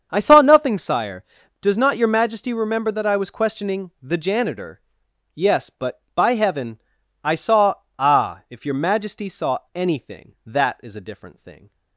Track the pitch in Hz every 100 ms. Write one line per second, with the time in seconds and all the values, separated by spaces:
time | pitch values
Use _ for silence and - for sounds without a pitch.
0 | _ 190 - 302 269 302 294 202 - 131
1 | 107 92 _ _ _ _ 202 202 277 226
2 | 226 220 233 220 247 226 214 220 220 214
3 | 208 202 190 - 220 - 202 190 185 _
4 | 127 170 165 214 220 101 87 80 _ _
5 | _ _ _ - 196 156 - _ - -
6 | _ - 208 233 208 147 117 113 _ _
7 | _ _ 147 160 - 220 202 - _ -
8 | 139 139 104 87 _ 120 143 135 165 214
9 | 202 - 202 - 151 127 _ 175 185 151
10 | - 90 - _ 113 127 131 - 117 104
11 | 92 104 92 - - 69 - _ _